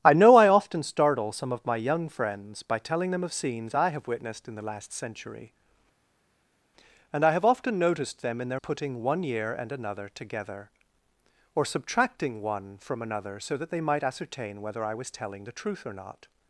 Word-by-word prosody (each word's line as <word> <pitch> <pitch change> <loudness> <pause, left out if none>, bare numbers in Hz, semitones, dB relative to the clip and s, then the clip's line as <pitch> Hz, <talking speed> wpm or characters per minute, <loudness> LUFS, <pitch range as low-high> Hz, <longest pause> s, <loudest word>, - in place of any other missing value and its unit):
I - - +11
know 215 +10 +12
I 225 -3 +12
often 200 -4 +5
startle 145 -7 +2
some 130 +3 -6
of 120 - -5
my 120 -1 0
young 155 +8 -1
friends 105 -5 -6
by 115 - -2
telling 165 +9 -2
them 180 0 -1
of 175 -3 -5
scenes 115 -5 -4
I 180 - +4
have 150 -7 -9
witnessed 115 -1 -7
in 120 - -11
the 105 - -11
last 105 -1 -9
century, - - -10 1.6
and 150 +1 +2
I 160 - +8
have 180 +6 +1
often 250 -3 +3
noticed 170 -6 0
them 120 0 -4
in 125 - -5
their 130 +1 -3
putting 135 -3 -6
one 150 +8 0
year 115 -5 -2
and 120 +2 -7
another 100 -6 -8
together, 100 -1 -10 0.8
or - - +1
subtracting 210 - -1
one 100 -2 -6
from 115 +3 -7
another 105 -2 -7
so 145 - -4
that 165 +2 -8
they 170 -2 -3
might 145 -2 0
ascertain 110 -5 -6
whether 105 +1 -6
I 110 +1 -4
was 130 +3 -9
telling 100 -4 -10
the 120 - -13
truth 200 - -7
or - - -8
not. 95 0 -16
125 Hz, 195 wpm, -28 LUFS, 105-160 Hz, 1.6 s, know